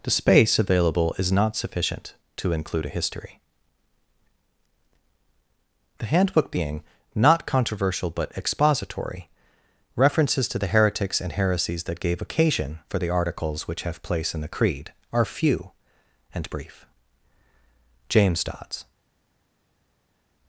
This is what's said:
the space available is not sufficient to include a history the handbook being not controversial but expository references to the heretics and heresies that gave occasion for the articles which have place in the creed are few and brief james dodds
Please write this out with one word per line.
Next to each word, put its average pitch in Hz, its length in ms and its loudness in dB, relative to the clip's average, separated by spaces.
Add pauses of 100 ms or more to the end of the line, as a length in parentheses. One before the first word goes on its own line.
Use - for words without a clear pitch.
the 120 80 -4
space 165 460 4
available 87 600 2
is 87 120 0
not 101 240 2
sufficient - 600 -6 (220)
to 87 160 0
include 78 340 -2
a - 80 -10
history - 440 -8 (2500)
the 107 80 -4
handbook 165 440 2
being 76 320 -4 (300)
not 139 320 4
controversial 98 640 0
but 80 260 -4
expository - 920 -2 (680)
references 135 520 2
to - 120 -6
the 101 80 -2
heretics 104 540 2
and 85 120 -6
heresies 90 500 -2
that 85 160 -4
gave 87 220 -2
occasion 80 640 -2
for - 100 -4
the 85 120 -2
articles 85 580 -2
which - 160 -8
have - 200 -6
place 82 300 -4
in 78 80 -4
the 76 60 -6
creed 73 440 -2 (220)
are 120 120 2
few - 460 -2 (600)
and 82 160 -6
brief - 380 -10 (1200)
james 98 360 4
dodds - 420 -12 (1600)